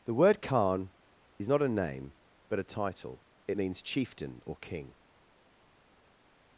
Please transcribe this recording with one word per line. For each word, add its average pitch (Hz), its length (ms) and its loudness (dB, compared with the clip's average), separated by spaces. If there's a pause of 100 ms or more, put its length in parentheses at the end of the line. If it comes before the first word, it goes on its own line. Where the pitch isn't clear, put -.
The 117 100 -2
word 190 260 6
khan 95 480 2 (480)
is 101 100 -4
not 143 160 4
a 143 60 2
name, 71 460 -2 (340)
but 107 100 -2
a 98 60 -2
title. 92 640 -6 (240)
It 95 80 -2
means 95 260 -2
chieftain 69 640 -6
or 76 120 -8
king. 69 400 -12 (1600)